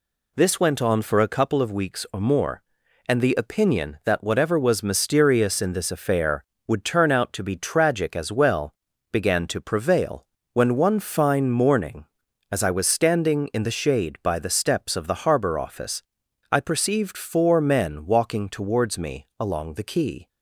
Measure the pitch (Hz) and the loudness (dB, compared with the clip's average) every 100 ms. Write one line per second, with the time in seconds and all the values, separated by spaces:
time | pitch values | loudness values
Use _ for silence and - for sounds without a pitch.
0 | _ _ _ - 139 - 170 139 120 110 | _ _ _ 0 2 4 0 2 2 0
1 | - 107 107 - 135 143 120 101 95 - | 2 2 2 0 0 0 -2 -2 -6 -8
2 | - 98 107 143 78 62 _ _ _ _ | -10 -4 0 2 0 -4 _ _ _ _
3 | - 123 127 - - - 214 107 73 76 | -2 2 2 0 -2 0 2 2 -2 -6
4 | - 104 104 113 160 170 123 110 104 98 | -2 -2 0 0 0 2 2 0 0 -2
5 | - 147 147 123 101 - 95 90 - 90 | 0 4 4 4 2 -2 -4 -4 -6 -6
6 | - 90 78 73 _ _ - 110 - 170 | -2 0 0 -2 _ _ -4 -2 0 2
7 | 160 131 120 - 95 90 - 165 156 113 | 4 2 0 -6 -6 -6 -2 2 2 0
8 | 85 87 78 110 143 85 76 _ _ _ | -4 -4 -6 0 2 2 -4 _ _ _
9 | _ 113 98 87 85 92 - 107 127 175 | _ -2 2 0 -2 -8 -4 -2 2 0
10 | 82 - _ _ _ 120 123 120 180 214 | 0 -8 _ _ _ 2 2 4 2 0
11 | - - 147 139 135 120 127 135 76 76 | -4 0 2 2 2 2 4 4 0 -10
12 | - _ _ _ _ 101 98 92 90 - | -20 _ _ _ _ -2 0 0 -2 2
13 | 165 170 160 147 147 110 107 - 147 127 | 2 4 2 0 -2 -2 -4 -2 0 0
14 | 82 - 90 85 85 - - 123 - 92 | -2 -4 -2 -2 -2 -2 0 -2 -2 -6
15 | 80 90 165 143 95 78 65 - - - | -4 -2 0 0 0 -4 -6 -10 -10 -10
16 | _ _ _ _ _ 143 - 156 - 214 | _ _ _ _ _ -2 0 -4 0 -2
17 | 196 - - 165 170 170 143 139 85 73 | -4 -8 -4 2 4 4 4 2 0 -6
18 | 80 113 117 110 101 - 101 120 117 - | 0 0 2 -4 -6 -8 -2 0 -2 -4
19 | 80 67 _ _ 110 80 80 78 - 180 | -6 -8 _ _ -4 -4 -6 -10 -4 -4
20 | 135 65 - _ | -4 -6 -18 _